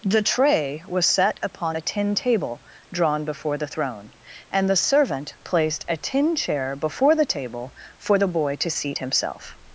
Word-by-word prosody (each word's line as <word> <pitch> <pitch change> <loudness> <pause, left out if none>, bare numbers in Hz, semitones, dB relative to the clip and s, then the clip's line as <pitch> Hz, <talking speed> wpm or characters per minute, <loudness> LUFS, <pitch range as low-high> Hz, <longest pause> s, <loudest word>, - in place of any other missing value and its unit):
The 215 +1 +3
tray 160 - +2
was 180 -1 +1
set 185 - +3
upon 165 -4 -3
a 160 - -3
tin 205 +4 -1
table 205 - 0 0.3
drawn 155 -4 +1
before 150 0 -3
the 150 0 -4
throne, 130 -9 -6 0.4
and 195 0 +2
the 195 - +3
servant 240 - +2
placed 160 -3 0
a 165 - 0
tin 285 - 0
chair 135 - -1
before 255 - +3
the 310 -1 +3
table 125 - -5 0.2
for 205 -1 +2
the 200 - +3
boy 155 -5 -1
to 170 - -1
seat 145 -3 -2
himself. 130 0 -2
160 Hz, 170 wpm, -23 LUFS, 145-205 Hz, 0.4 s, The